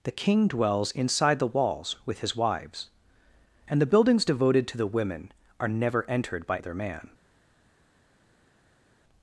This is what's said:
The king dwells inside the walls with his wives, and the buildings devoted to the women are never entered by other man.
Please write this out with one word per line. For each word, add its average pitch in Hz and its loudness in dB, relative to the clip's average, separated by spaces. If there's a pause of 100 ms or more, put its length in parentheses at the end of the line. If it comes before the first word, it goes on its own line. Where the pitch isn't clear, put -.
The - -8
king 208 4
dwells 104 2
inside 143 2
the 131 -2
walls 98 -2 (100)
with 110 -6
his 107 -4
wives, 107 -4 (760)
and 147 0
the 147 2
buildings 226 4
devoted 131 2
to - -10
the 113 0
women 95 -4 (280)
are 117 -2
never 113 -2
entered 117 -4
by 92 -2
other 87 -8
man. 95 -8 (2250)